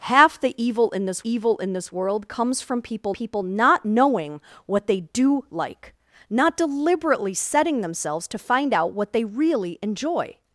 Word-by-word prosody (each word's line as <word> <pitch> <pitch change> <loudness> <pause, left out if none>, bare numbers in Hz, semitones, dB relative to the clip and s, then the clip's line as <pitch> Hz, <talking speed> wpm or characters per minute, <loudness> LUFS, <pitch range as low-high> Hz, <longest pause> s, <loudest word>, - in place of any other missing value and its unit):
Half 290 +6 +7
the 260 -2 -1
evil 235 -1 +1
in 190 +1 -4
this 185 +3 -5
evil 230 -1 0
in 185 +1 -5
this 180 -1 -7
world 195 +3 -3
comes 250 +1 -1
from 245 -2 -4
people 215 -4 -6
people 210 0 -5
not 225 - +4
knowing 215 - +2 0.2
what 205 +1 -1
they 190 - 0
do 260 - +1
like, - - -7 0.4
not 270 +9 +3
deliberately 300 - +1
setting 295 - +1
themselves 165 -2 -4
to 220 - -8
find 255 +5 +1
out 170 -5 +2
what 205 0 -4
they 230 -1 0
really 220 - -1
enjoy. 320 - -3
230 Hz, 170 wpm, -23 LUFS, 195-270 Hz, 0.4 s, Half